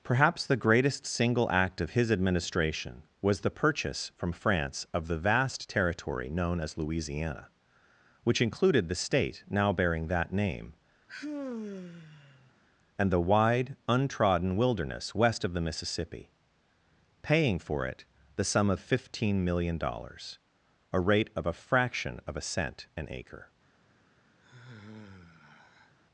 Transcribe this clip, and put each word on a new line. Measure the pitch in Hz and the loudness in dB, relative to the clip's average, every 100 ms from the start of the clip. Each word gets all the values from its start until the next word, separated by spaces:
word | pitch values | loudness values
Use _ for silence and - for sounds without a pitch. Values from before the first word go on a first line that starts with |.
Perhaps | - 123 151 170 - | -2 4 4 2 0
the | 131 | 2
greatest | 113 113 139 - | 6 6 4 -2
single | - - 120 120 117 | -8 0 2 2 2
act | 92 92 - | 2 2 -2
of | 82 | 0
his | 120 113 | 2 2
administration | 101 92 90 - 92 78 - - 60 - _ | 4 4 2 0 0 0 -2 -10 -14 -20 _
was | 98 101 | 2 2
the | 101 | -2
purchase | - 151 151 78 - - | 0 0 0 -6 -6 -12
from | _ 90 | _ -4
France | 85 113 92 69 - - | -2 0 0 0 -6 -6
of | 90 78 | -6 -2
the | 82 | -2
vast | 95 117 131 - - | 2 2 0 -6 -4
territory | - 90 82 - 64 64 | 0 0 0 -6 -6 -4
known | 82 85 87 | -2 0 -2
as | 78 - | -4 -4
Louisiana, | 76 82 76 71 80 - - _ _ _ _ _ _ _ | -4 -2 -4 -4 -4 -6 -14 _ _ _ _ _ _ _
which | 117 117 | -2 2
included | 117 - 190 139 82 | 0 2 4 4 0
the | |
state | 90 - 143 73 - - | -4 0 0 0 -6 -4
now | 98 101 | 0 2
bearing | 95 90 82 80 | 2 2 0 0
that | 87 82 | -2 0
name, | 95 104 62 57 - _ _ _ - 294 294 269 233 214 190 180 170 156 151 139 135 _ _ _ _ _ - | -2 -2 -4 -12 -18 _ _ _ -12 -10 -8 -8 -8 -10 -12 -14 -16 -20 -20 -20 -20 _ _ _ _ _ 0
and | 98 | 2
the | 87 | 4
wide, | 87 104 110 120 131 135 - | 4 4 4 2 -2 -6 0
untrodden, | 123 135 - 104 87 92 92 | 2 2 2 4 4 2 2
wilderness | 127 104 71 62 - | 2 0 -4 -6 -8
west | - 117 107 | 0 0 2
of | 98 | -4
the | 87 | -2
Mississippi, | 82 - - - 82 60 - _ _ _ _ _ _ _ _ _ | -2 -4 -8 -8 -8 -10 -16 _ _ _ _ _ _ _ _ _
paying | - 156 143 87 | 0 2 4 0
for | - 71 | -2 -4
it | 65 - - _ _ | -4 -8 -18 _ _
the | - | -4
sum | 98 110 101 | 0 4 4
of | 92 | 2
fifteen | - 127 - - 107 98 | 0 -4 -2 -4 0 2
million | 90 87 87 82 | 2 0 0 -2
dollars | 73 57 62 - - - _ _ _ _ _ | -4 -6 -14 -16 -18 -18 _ _ _ _ _
a | 92 | 0
rate | 90 104 110 | 4 2 2
of | 95 85 | -2 -4
a | |
fraction | 82 - 131 127 - 71 62 - | -6 -2 0 0 -4 -8 -8 -10
of | 78 | -8
a | |
cent | - - 73 - - - | -6 -4 -6 -8 -14 -12
an | 76 | -10
acre. | 65 - - - _ _ _ _ _ _ _ _ _ _ 123 123 110 104 110 104 95 85 82 76 76 - _ _ _ _ | -12 -14 -20 -20 _ _ _ _ _ _ _ _ _ _ -20 -20 -20 -20 -20 -20 -20 -20 -20 -20 -20 -20 _ _ _ _